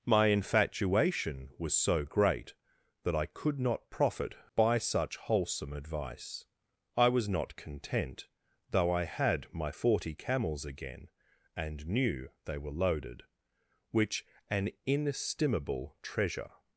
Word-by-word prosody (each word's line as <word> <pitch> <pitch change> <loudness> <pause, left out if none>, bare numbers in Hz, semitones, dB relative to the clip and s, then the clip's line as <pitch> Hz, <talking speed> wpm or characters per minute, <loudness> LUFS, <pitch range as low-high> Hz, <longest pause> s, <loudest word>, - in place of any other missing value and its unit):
My 110 -2 +7
infatuation 100 - +3
was - - +2
so 75 - +4
great 100 +7 +2 0.5
that 90 - 0
I 75 -1 +1
could 140 - -2
not 125 -2 -1
profit - - 0 0.2
by 115 +1 +6
such 115 - 0
wholesome 70 - 0
advice. 75 -3 -7 0.5
I 120 0 +8
was 125 -4 +1
not 90 -4 -2
content, 70 -3 -5 0.4
though 90 -1 +3
I 90 0 +2
had - - 0
my - - -3
forty 80 -2 +1
camels 95 - -1
again, 70 -2 -10 0.5
and 75 -1 -6
knew 90 - 0
they 75 -2 -5
were 75 0 -7
loaded 75 -7 -1 0.7
which 110 -2 +1 0.2
an 100 0 +1 0.2
inestimable 135 - 0
treasure. - - -2
90 Hz, 120 wpm, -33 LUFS, 75-115 Hz, 0.7 s, I